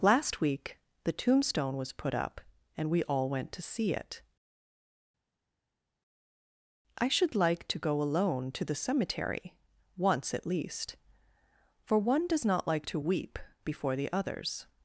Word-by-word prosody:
Last 230 Hz, +7 st, +6 dB
week 145 Hz, -2 st, -1 dB, 0.2 s
the 165 Hz, -, +1 dB
tombstone 165 Hz, -, +3 dB
was 130 Hz, -1 st, -4 dB
put -, -, -4 dB
up -, -, -3 dB, 0.4 s
and 155 Hz, 0 st, -1 dB
we 170 Hz, 0 st, +3 dB
all 135 Hz, -3 st, 0 dB
went 135 Hz, -1 st, -3 dB
to -, -, -8 dB
see 220 Hz, +5 st, -1 dB
it. -, -, -7 dB, 2.8 s
I 245 Hz, -, +2 dB
should 325 Hz, -, +4 dB
like 170 Hz, -3 st, +3 dB
to -, -, 0 dB
go 150 Hz, -2 st, +1 dB
alone 145 Hz, -4 st, +1 dB
to -, -, -3 dB
the 150 Hz, -, -2 dB
cemetery 260 Hz, -, -1 dB, 0.4 s
once -, -, +2 dB
at -, -, -3 dB
least, -, -, -3 dB, 0.9 s
for 215 Hz, -, +4 dB
one 255 Hz, +10 st, +3 dB
does 320 Hz, -8 st, +1 dB
not 185 Hz, -4 st, +2 dB
like 155 Hz, -2 st, +1 dB
to 155 Hz, -, -2 dB
weep 170 Hz, +5 st, -1 dB, 0.2 s
before 145 Hz, -3 st, -2 dB
the 140 Hz, +3 st, -2 dB
others. 195 Hz, +1 st, -3 dB
165 Hz, 145 wpm, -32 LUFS, 145-220 Hz, 2.8 s, Last